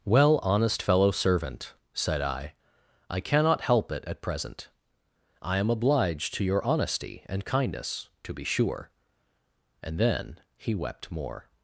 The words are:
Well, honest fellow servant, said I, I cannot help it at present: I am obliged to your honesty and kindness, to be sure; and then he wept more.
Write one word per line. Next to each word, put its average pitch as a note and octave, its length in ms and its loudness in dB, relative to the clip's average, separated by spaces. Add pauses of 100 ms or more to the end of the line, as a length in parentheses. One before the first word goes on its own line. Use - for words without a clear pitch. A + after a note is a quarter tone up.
Well, C#3+ 380 6
honest G#2 400 2
fellow F#2+ 300 4
servant, E2 600 -2 (200)
said D#2 280 -2
I, C#2 320 -4 (560)
I F#2 100 -2
cannot D#3 420 2
help A#2+ 300 2
it D2 140 -6
at - 160 -6
present: - 480 -6 (720)
I F#2 160 -2
am G2+ 120 2
obliged A2+ 640 0
to - 80 -2
your F#2+ 220 2
honesty A#2+ 600 -2
and G2+ 180 -4
kindness, - 640 -4 (140)
to - 100 -8
be - 100 -8
sure; - 460 -2 (920)
and D#2+ 160 -6
then F#2 400 0 (160)
he - 180 -4
wept D#2 380 -6
more. B1+ 380 -8 (140)